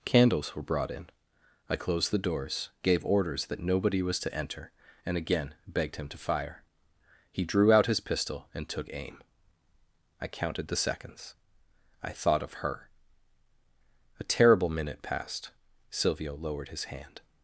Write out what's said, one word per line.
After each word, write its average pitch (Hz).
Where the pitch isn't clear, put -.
Candles 117
were 78
brought 73
in. -
I 82
closed -
the 107
doors, 78
gave 90
orders 90
that -
nobody 92
was 90
to -
enter, 76
and 87
again 80
begged 82
him 73
to -
fire. 73
He 95
drew 101
out 107
his 113
pistol -
and 76
took -
aim.... 69
I -
counted -
the -
seconds.... -
I -
thought 76
of -
her.... -
A 107
terrible 101
minute 78
passed! -
Silvio 76
lowered 73
his -
hand. -